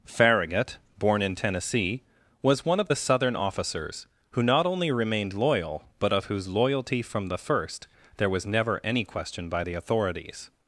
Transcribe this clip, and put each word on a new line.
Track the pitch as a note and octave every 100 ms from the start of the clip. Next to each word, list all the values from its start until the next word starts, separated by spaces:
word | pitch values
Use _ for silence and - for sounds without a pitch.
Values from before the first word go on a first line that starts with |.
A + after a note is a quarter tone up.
Farragut, | - - A#2 A2 E2 F2+ B2+ - _ -
born | G#2 G#2
in | G2
Tennessee, | F#2 G#2+ F2+ - B2 F#2 B2 _ _ _ _
was | C3+ C3+
one | D#3+ F#3
of | G3+
the | -
Southern | - B2+ B2+ A2+
officers | G2 - F2 E2+ D#2 - - _ _
who | -
not | A#2+ C#3 F3+
only | F#3 E3+
remained | A#2+ A2 G#2+ G2+
loyal, | G2 C3+ B2+ E2 D2+ - _
but | G2+
of | G2
whose | - G2+ F#2+
loyalty | G2 B2+ C#3 B2 B2
from | A2+ A2 F#2+
the | F2+
first | - C3+ D#2+ - - _ - -
there | G2+
was | F#2
never | F#2 A2 A2+ G2+
any | G#2+ B2
question | G2+ - E2 - E2+
by | F2
the | F2
authorities. | E2+ - A2+ G2 E2+ - - - _